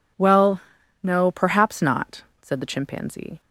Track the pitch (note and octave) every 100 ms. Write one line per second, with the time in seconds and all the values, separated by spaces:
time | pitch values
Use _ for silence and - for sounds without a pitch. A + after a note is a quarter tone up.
0 | _ - F#3+ G3 G3+ F#3+ _ _ _ _
1 | F#3 F3+ F3+ - F#3 G3+ G#3+ - D3 B2
2 | - - _ _ - C3+ B2 - C#3 -
3 | - - - E3 _